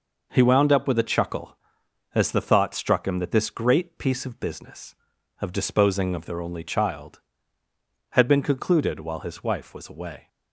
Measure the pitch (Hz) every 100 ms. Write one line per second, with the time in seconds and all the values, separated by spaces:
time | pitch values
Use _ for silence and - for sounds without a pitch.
0 | _ _ _ - 123 127 147 139 143 117
1 | 113 - 98 85 85 _ _ _ _ _
2 | _ 110 101 120 - 104 98 - - 92
3 | - 90 87 110 107 - 117 147 - _
4 | 135 127 131 110 90 76 - - - _
5 | _ _ _ _ 95 95 - - 101 95
6 | 92 87 85 87 85 85 82 - 101 73
7 | 73 - _ _ _ _ _ _ _ _
8 | _ - 123 143 139 135 - 175 104 78
9 | 80 82 90 - 117 90 - - - 78
10 | 87 71 _ _ _